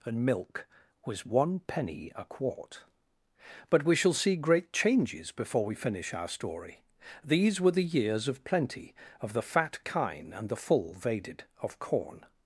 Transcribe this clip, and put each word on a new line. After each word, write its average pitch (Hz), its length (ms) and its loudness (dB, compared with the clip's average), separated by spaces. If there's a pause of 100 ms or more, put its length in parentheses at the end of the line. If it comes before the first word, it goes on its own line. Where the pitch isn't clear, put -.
And 117 200 -2
milk 107 420 -2 (380)
was 104 200 -8
one 147 340 2
penny - 560 -6
a - 100 -10
quart! - 600 -8 (840)
But 156 140 6
we 165 120 6
shall 175 180 4
see 196 220 2
great 165 380 2
changes 202 580 2
before 113 340 -2
we 107 100 -4
finish 98 380 -4
our 87 140 -6
story. 87 560 -8 (400)
These 185 360 2
were 180 120 6
the 185 120 2
years 113 440 2
of 131 160 -4
plenty, - 500 -2 (260)
of 107 140 -6
the 117 80 0
fat - 420 0
kine 82 500 -2
and 101 160 -8
the 113 80 -2
full 92 360 2
vaded 104 480 -4 (200)
of - 180 -6
corn. - 460 -4 (200)